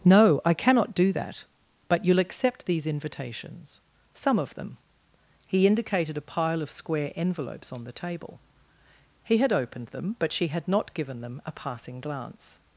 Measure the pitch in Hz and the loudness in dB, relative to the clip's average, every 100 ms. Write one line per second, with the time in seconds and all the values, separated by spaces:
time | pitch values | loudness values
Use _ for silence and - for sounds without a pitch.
0 | 180 196 220 143 170 165 - 254 - - | 8 8 8 4 2 2 4 4 2 2
1 | 190 156 98 - - _ _ _ _ 175 | 2 0 -6 -10 -18 _ _ _ _ 0
2 | 180 180 185 - 254 - - 165 151 147 | 4 2 2 0 -2 -2 -4 -2 -2 -4
3 | 147 - 127 113 - 175 147 - _ _ | -6 -8 -10 -10 -12 -16 -18 -20 _ _
4 | _ - 277 226 143 - - 127 _ _ | _ -4 0 0 -2 -8 -12 -14 _ _
5 | _ _ _ _ _ 190 190 214 226 190 | _ _ _ _ _ 4 4 4 2 -2
6 | 156 151 - - 160 165 151 - - 156 | -2 -6 -4 -2 0 0 -4 -8 -4 -2
7 | 143 - 180 170 127 - - 123 120 - | -2 -2 -2 -2 -6 -8 -8 -8 -12 -10
8 | 175 170 - - _ _ _ _ _ _ | -8 -8 -10 -16 _ _ _ _ _ _
9 | _ _ - 226 262 175 123 - 120 131 | _ _ 2 4 4 2 0 -6 -8 -6
10 | 170 233 156 - 170 165 - 202 - - | -6 -2 -2 0 -2 -2 0 0 0 -6
11 | 135 123 120 127 - - 139 117 - 127 | -6 -6 -10 -10 -12 -8 -8 -8 -10 -10
12 | 143 143 117 - - - _ | -8 -8 -10 -14 -20 -20 _